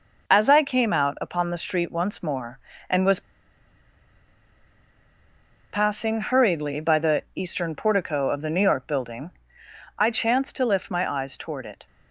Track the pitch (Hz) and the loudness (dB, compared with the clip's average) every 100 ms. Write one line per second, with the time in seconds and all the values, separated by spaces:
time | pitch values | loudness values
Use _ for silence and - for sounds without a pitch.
0 | _ _ _ 202 220 294 277 254 233 165 | _ _ _ 4 6 6 4 0 2 2
1 | 143 - 170 175 175 170 - 180 175 170 | 0 -2 -4 -2 -2 -4 -4 -4 -2 -2
2 | 190 - 165 135 120 123 - - - 185 | -4 -4 -4 -4 -6 -14 -20 -20 -2 0
3 | 185 190 _ _ _ _ _ _ _ _ | 2 0 _ _ _ _ _ _ _ _
4 | _ _ _ _ _ _ _ _ _ _ | _ _ _ _ _ _ _ _ _ _
5 | _ _ _ _ _ _ _ 208 208 208 | _ _ _ _ _ _ _ -2 0 0
6 | 220 220 196 262 226 160 147 139 160 156 | -2 -2 0 4 4 2 -2 -2 2 2
7 | 156 151 _ - 185 - 170 156 214 202 | 2 0 _ -8 -6 -4 -4 -2 0 0
8 | - 147 135 143 151 165 202 143 - 143 | 0 -2 0 -2 -2 2 2 2 -2 -4
9 | 120 117 165 _ _ - - - - - | -4 -8 -10 _ _ -20 -20 -20 -20 -2
10 | 220 233 226 254 262 - 247 196 - 175 | 0 0 0 0 0 -2 0 0 0 -4
11 | 135 139 135 - - 143 117 - - _ | -2 -2 -4 -6 -6 -6 -8 -12 -20 _
12 | _ | _